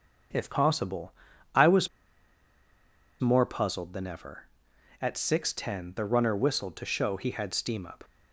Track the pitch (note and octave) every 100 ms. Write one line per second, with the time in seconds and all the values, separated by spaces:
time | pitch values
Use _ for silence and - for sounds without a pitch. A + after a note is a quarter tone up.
0 | _ _ _ C3+ - - D3 D#3+ F#2+ F2+
1 | F2 _ - - _ C3+ D#3 F#3+ - _
2 | _ _ _ _ _ _ _ _ _ _
3 | _ _ B2 B2+ A#2+ - G2+ F#2+ F2 F#2+
4 | F#2 E2 C#2 - - _ _ _ _ _
5 | B2+ - - E3 - - - G2 F2+ F#2
6 | G#2 A#2+ A#2 G2+ C3+ - F#2+ - G2+ -
7 | A#2+ G2 B2+ - G#2 - - A2 F2 -
8 | - _ _